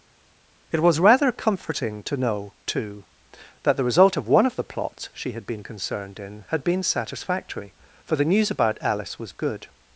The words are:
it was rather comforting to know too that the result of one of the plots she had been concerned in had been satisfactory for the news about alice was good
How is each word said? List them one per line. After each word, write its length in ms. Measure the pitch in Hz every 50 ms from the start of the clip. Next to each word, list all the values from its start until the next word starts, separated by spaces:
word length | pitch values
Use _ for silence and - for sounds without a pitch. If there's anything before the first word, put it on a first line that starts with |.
| _ _ _ _ _ _ _ _ _ _ _ _ _ _
it 120 | - 156 156
was 160 | 175 156 147
rather 320 | 175 202 240 262 294 262
comforting 720 | - - - 220 202 - - - - - 131 110 107 104 101
to 120 | - 147
know 360 | 127 131 120 107 104 101 101 _ _ _
too 360 | - - 139 110 104 101 104 98 _ _ _ _ _ - - - - - _ -
that 120 | 151 131
the 80 | 143 127
result 320 | 123 110 165 190 196 -
of 120 | 147 110 107
one 180 | 131 175 240
of 100 | 262 -
the 80 | - -
plots 460 | - - - 101 - - - - - _
she 180 | - - 135
had 140 | 104 113 101
been 180 | - 117 104
concerned 560 | 101 - 113 101 - - 123 104 98 98 101 -
in 260 | 101 101 104 107 104 -
had 160 | 160 156 -
been 180 | 170 175 190 180
satisfactory 880 | - - 135 113 - - - - - 180 185 - - - 113 101 101 _ _ - _ - - _
for 120 | - 160
the 80 | 135 147
news 260 | 156 185 214 214 -
about 260 | 160 - 123 110 107 -
alice 360 | - 123 107 104 101 - -
was 140 | - 117 101
good 360 | - - 160 143 110 104 - - _ _ _ _ _